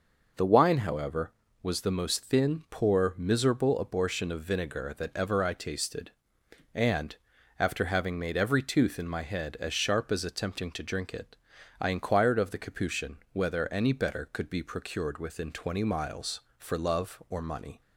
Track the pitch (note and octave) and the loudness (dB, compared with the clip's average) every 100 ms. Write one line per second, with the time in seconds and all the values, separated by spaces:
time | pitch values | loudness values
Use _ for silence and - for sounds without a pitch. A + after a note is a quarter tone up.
0 | _ _ _ - F#2+ A2 E3+ D#3 G2 D2 | _ _ _ -2 8 8 8 4 0 -4
1 | D2 D#2 F2 _ _ _ F#2 F2 G2 F#2 | -4 -4 -6 _ _ _ -4 -2 -2 -2
2 | F2 - - C3 C#3 D#3+ - - A2 F#2+ | -2 -4 2 4 4 0 -8 0 4 4
3 | F#2 F2+ F2+ A#2 C3 B2+ C3 C3+ - F#2 | 2 0 0 2 2 2 2 2 -2 0
4 | F#2 - F2+ E2 D#2+ F#2+ D#2+ C#2 C#2 - | 0 -2 -4 -4 -2 -2 -2 -6 -8 -6
5 | E2 - F#2+ G2+ F2+ F2 - D2 - - | -6 -2 0 2 0 -2 -8 -4 -6 -6
6 | - _ _ _ _ - _ - A#2+ E2+ | -12 _ _ _ _ -20 _ 0 2 2
7 | D2+ - _ _ _ _ F#2 - F2+ F#2 | -4 -12 _ _ _ _ -2 0 0 2
8 | F2+ F2 E2+ E2+ A2 C#3 - - A2 - | 0 -4 -2 0 2 2 4 4 4 0
9 | F2 E2 D#2+ F#2 D#2 - D#2+ - - G#2 | -4 -4 -4 -4 -4 -6 -4 -2 2 0
10 | - G2 E2+ - G2 - F2 - D#2+ F#2+ | 2 -2 -2 -4 -6 -4 -8 -6 -4 -4
11 | F#2 - - - _ - - - F#2 F#2 | -4 -10 -12 -20 _ -20 -20 -2 0 0
12 | - G2+ A2+ A2+ F#2+ - - - F2+ - | 4 4 6 4 0 -4 -10 -4 -2 -2
13 | C#2+ D#2 _ F#2+ F2 E2+ E2 G2 B2 C3+ | -8 -12 _ -2 0 0 -2 0 0 2
14 | E2 - - - E2+ F2+ - F#2 - - | -2 -2 -8 -8 -4 -6 -6 -10 -6 -4
15 | D#2 D#2+ E2 - D#2+ - F2 F2+ A2 E2 | -4 -4 -8 -6 -8 -6 -4 -2 0 0
16 | D2 - - - _ _ - E2 E2+ E2+ | -2 -6 -8 -10 _ _ -6 -2 0 0
17 | F#2+ - - F2+ E2 D2 G1+ - _ | -2 -10 -10 -8 -6 -8 -10 -16 _